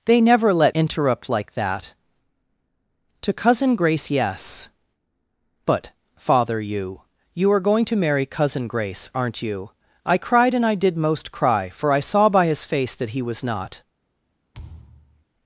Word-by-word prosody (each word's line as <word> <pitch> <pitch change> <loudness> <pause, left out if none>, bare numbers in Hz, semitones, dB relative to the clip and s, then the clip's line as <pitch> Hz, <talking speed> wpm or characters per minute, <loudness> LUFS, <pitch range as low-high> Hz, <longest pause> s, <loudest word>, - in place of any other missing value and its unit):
(They 235 +1 +6
never 230 -2 +6
let 165 -4 +4
interrupt 150 -6 -1
like 110 -4 -3
that!) - - -5 1.3
"To 200 - -1
Cousin 245 +4 +2
Grace 160 -7 0
yes. 125 - -4 1.0
But, - - -1 0.2
Father, 115 -3 +1
you 100 -3 -7 0.3
you 195 +3 +2
are 205 - +4
going 210 +4 +2
to 225 -3 -1
marry 145 -6 +1
Cousin 140 -5 -2
Grace, 105 -5 -6
aren't 125 -3 -4
you?" 105 -2 -7 0.3
I 175 +1 +2
cried 245 +3 +3
and 240 -2 +1
I 220 -2 +1
did 185 -2 +1
'most 155 -1 -2
cry, 95 -3 +1
for 150 +7 -2
I 140 - +4
saw 205 +8 +3
by 190 -4 +4
his 155 -3 -2
face 135 -6 -3
that 125 -3 -6
he 130 +4 -5
was 120 -1 -6
not. 110 -7 -7
150 Hz, 150 wpm, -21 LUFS, -, 1.3 s, They